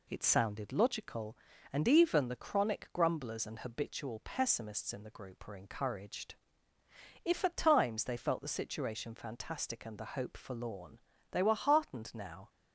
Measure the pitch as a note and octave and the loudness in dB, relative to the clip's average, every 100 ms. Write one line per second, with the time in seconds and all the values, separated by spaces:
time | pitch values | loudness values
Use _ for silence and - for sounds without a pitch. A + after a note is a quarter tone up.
0 | _ - - C#3 A2+ G#2 G2+ C#3 B3 - | _ -2 2 4 2 -2 -2 2 2 2
1 | - A#2 A2 - _ - - C#3+ E3 D4+ | -6 -6 -6 -10 _ -20 -4 0 6 8
2 | E4 D3+ B2 B2+ - G3+ G#3 - - - | 8 6 2 -4 0 2 2 0 -6 2
3 | E3+ E3 B2 A2+ G#2+ A2 B2+ A#2+ - - | 2 2 -2 -4 -6 -6 -6 -4 -4 -2
4 | C#3 A2 - - C4 - G#2+ G#2 - G#2+ | -6 -6 -6 -2 0 0 -2 -6 -6 -8
5 | G#2+ - F#2+ F#2 - G2 F#2+ - C3+ G2+ | -10 -12 -14 -12 -10 -10 -10 -2 -2 -2
6 | G#2 - - - _ _ _ _ _ - | -8 -12 -12 -16 _ _ _ _ _ -20
7 | - - D#4+ F4 F4 - D#4+ C#4+ B2+ A2 | -20 -6 -2 2 2 4 6 6 4 0
8 | - B2 - C3+ - - - - B2+ A2 | -2 -2 0 0 -2 -4 -4 -2 -4 -4
9 | A#2 A2+ A2+ A#2 - D#3+ - A#2 A2+ G#2+ | -8 -8 -8 -8 -8 -6 -6 -6 -8 -10
10 | G#2+ - C3 - - A#2 A#2 G2 E2+ - | -6 -4 -4 -8 -8 -4 -4 -6 -10 -16
11 | _ _ _ F3+ G3+ G#3+ C#4+ D4+ D4+ A#2 | _ _ _ 0 2 2 4 4 4 -8
12 | A2 A2+ F#2 E2+ F#2+ _ _ | -8 -8 -8 -10 -14 _ _